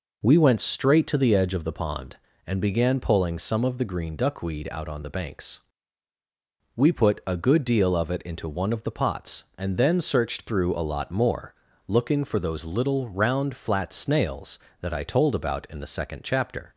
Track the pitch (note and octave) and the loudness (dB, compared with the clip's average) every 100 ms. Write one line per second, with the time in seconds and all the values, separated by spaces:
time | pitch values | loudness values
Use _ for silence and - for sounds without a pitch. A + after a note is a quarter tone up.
0 | _ _ G#2+ E3+ D3+ A2+ - - C3 D#3 | _ _ 4 6 6 4 0 0 4 4
1 | D3+ C#3 C3 G2 F#2 F2+ D#2+ - D#2+ C#2+ | 4 2 4 4 4 0 -4 -4 -4 -4
2 | C2+ - _ _ - F#2+ G2+ G2+ B2 C3 | -8 -16 _ _ -6 -2 0 2 2 0
3 | - G#2 F2 E2+ - A2+ B2+ B2 A2 F2+ | 2 2 2 -2 -2 0 0 -2 -4 -4
4 | E2 D#2 C3+ - E2+ D2+ C#2+ D#2+ D#2 D2+ | -4 -2 -2 -2 -6 -6 -6 -8 -6 -8
5 | C#2+ F#2 D#2 - - - _ _ _ _ | -6 -6 -8 -8 -10 -12 _ _ _ _
6 | _ _ _ _ _ _ _ - D3 - | _ _ _ _ _ _ _ 2 2 6
7 | G#2 G#2+ - F2+ A#2 D#3 A#2+ A#2 F#2 F2 | 4 4 -2 0 2 2 2 2 4 2
8 | D#2+ F2 F2 E2 E2 D2+ G2 A2+ A#2 - | 0 -4 -4 -6 -6 -2 -2 -2 -6 -2
9 | B2+ - - - _ - G2 F#2 C3+ F3+ | -2 -2 -10 -12 _ -8 -4 2 2 2
10 | - B2+ A#2 - - G#2 F2+ E2+ D#2 D2 | 2 0 0 -6 -2 0 0 0 -2 -4
11 | C#2+ F#2+ A#2+ E2 - _ _ _ - A2 | -4 0 0 0 -8 _ _ _ 0 0
12 | B2 C#3+ C#3 G#2 E2 D#2+ D#2+ G2 C3+ C#3 | 2 -2 0 -2 -2 -4 -4 -2 0 -2
13 | A#2+ F2+ A2 C3+ C#3 B2 - G2 F2+ - | -4 0 0 0 -2 -4 -2 -2 -2 -6
14 | - D3+ F2 C2+ - - _ _ F2+ D2+ | 0 0 0 -4 -10 -12 _ _ -6 -4
15 | D2 B2 D3+ F#2+ C#2+ C#2 - D#2 C#2 - | -2 2 2 0 -2 -4 -6 -10 -8 -6
16 | C#2+ C#2+ - C3 B2 - A#1+ | -6 -8 -4 -4 -2 -8 -12